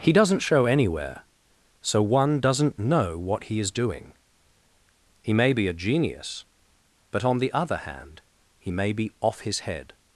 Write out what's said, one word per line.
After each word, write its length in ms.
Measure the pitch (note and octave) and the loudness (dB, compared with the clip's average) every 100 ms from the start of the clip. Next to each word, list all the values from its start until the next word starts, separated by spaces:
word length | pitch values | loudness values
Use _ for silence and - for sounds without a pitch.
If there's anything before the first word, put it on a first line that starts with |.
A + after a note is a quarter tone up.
He 100 | - | 6
doesn't 280 | E3+ G3+ F#3+ | 6 4 2
show 260 | - D3+ | 4 4
anywhere, 600 | A#2+ C#3 A2 D#2+ C2+ C2 _ _ _ _ _ _ | 4 4 2 0 -6 -12 _ _ _ _ _ _
so 180 | - A2 | -2 0
one 380 | G#2 C3 C#3 D3 | 4 2 2 2
doesn't 400 | C3 C3 D3 - | 2 2 0 0
know 400 | A2 E3 F#2+ E2 | 0 2 0 -4
what 240 | F2+ G#2 | -4 -4
he 140 | - A2 | -2 -4
is 100 | G2+ | -2
doing. 440 | - A#2+ D2+ - - _ _ _ _ _ _ _ _ _ _ | -2 -4 -4 -12 -20 _ _ _ _ _ _ _ _ _ _
He 100 | - | 0
may 220 | A2 B2+ | 2 4
be 140 | B2 F#2+ | 2 -2
a 60 | |
genius, 680 | E2 F#2+ D3+ B2 C2+ - - - _ _ _ _ _ _ | -2 -2 0 -2 -6 -12 -14 -16 _ _ _ _ _ _
but 120 | G#2+ | -2
on 140 | B2+ B2 | 0 0
the 160 | B2+ | 0
other 240 | C#3 E3 D#2+ | -2 -2 -6
hand 440 | - C#2 C#2+ D#2+ _ _ _ _ | -6 -14 -16 -20 _ _ _ _
he 140 | G2 | -6
may 220 | F2+ G2+ | -2 -2
be 180 | G#2+ A2 _ | -2 -6 _
off 200 | A2 - | -4 -4
his 180 | A2 G2+ | -8 -6
head. 340 | - D#2+ C2 - _ | -6 -10 -12 -20 _